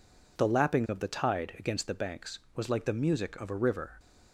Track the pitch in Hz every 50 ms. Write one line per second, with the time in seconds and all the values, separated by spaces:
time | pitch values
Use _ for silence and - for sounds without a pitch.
0 | _ - - - - - - - 117 107 113 127 143 151 - 135 117 110 107 95
1 | 101 98 - - - - 87 87 85 - - - 101 - 107 98 - - 92 -
2 | 107 92 85 - - - - - _ - _ - 113 - 120 113 - - 107 113
3 | 135 165 165 117 101 - - - 110 95 101 98 117 123 104 92 78 - - -
4 | - - - - - -